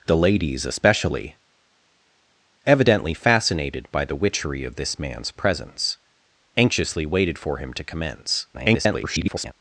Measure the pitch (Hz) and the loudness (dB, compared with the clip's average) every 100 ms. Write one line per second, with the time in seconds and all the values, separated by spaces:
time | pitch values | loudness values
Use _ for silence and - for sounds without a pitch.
0 | - 82 87 101 78 65 67 - 104 110 | 2 4 6 4 0 -4 -6 2 2 4
1 | 87 67 50 _ _ _ _ _ _ _ | 0 -4 -8 _ _ _ _ _ _ _
2 | _ _ _ _ _ _ - 139 120 104 | _ _ _ _ _ _ 2 6 6 4
3 | 78 80 123 113 - 85 71 - - 73 | 2 0 2 4 2 -2 -2 -6 -6 -4
4 | 71 71 101 - 78 69 64 60 69 - | -2 0 0 -2 -6 -6 -8 -6 -8 -6
5 | 69 58 57 - 101 87 53 - - - | -8 -8 -12 -2 -2 -2 -8 -6 -6 -6
6 | _ _ _ _ _ - 120 - 85 87 | _ _ _ _ _ 2 2 2 -2 -4
7 | 78 92 92 76 - 71 69 - - 80 | 0 2 0 -2 -6 -6 -8 -10 -10 -6
8 | 80 60 - - - - - 110 110 78 | -8 -8 -6 -6 -6 -4 2 2 2 -2
9 | - - 76 - - - | -4 -2 -2 -4 -8 -12